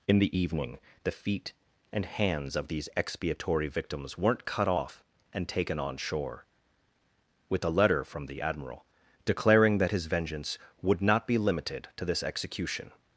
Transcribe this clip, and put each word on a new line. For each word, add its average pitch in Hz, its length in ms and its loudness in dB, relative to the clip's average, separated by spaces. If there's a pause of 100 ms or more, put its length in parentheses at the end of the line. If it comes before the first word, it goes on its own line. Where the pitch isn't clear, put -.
In 104 120 6
the 98 180 2
evening 78 440 -2 (240)
the 87 80 0
feet - 420 -6 (380)
and 98 140 -2
hands 80 500 -2
of 76 120 -2
these 78 280 -6
expiatory 80 720 -2
victims 71 500 -6
weren't 107 280 0
cut 101 220 -2
off 80 340 -2 (320)
and 92 140 -4
taken 82 320 -2
on 69 180 -6
shore, 69 480 -6 (1040)
with 95 140 0
a 85 60 2
letter 85 340 4
from 69 240 -10
the 69 140 -8
admiral, 73 460 -6 (400)
declaring 107 520 6
that 90 140 2
his 87 140 -2
vengeance 78 520 -4 (240)
would 92 200 2
not 107 260 2
be 117 100 2
limited 92 580 -2
to - 100 -6
this 85 180 -2
execution. - 680 -6 (240)